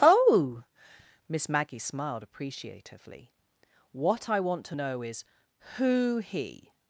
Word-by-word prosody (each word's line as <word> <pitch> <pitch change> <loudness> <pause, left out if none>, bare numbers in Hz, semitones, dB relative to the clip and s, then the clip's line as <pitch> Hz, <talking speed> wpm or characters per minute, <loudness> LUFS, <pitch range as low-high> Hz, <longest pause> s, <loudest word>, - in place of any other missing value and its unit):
"Oh!" 295 - +8 0.7
Miss 160 -2 -1
Maggie 150 -4 -1
smiled 140 0 -5
appreciatively. 135 +6 -12 0.6
"What 205 - 0
I 210 -2 +3
want 180 -2 -2
to 155 - -8
know 135 -4 -4
is, 115 -1 -7 0.5
who 250 -2 +3
he?" 220 - -7
150 Hz, 115 wpm, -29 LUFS, -, 0.7 s, Oh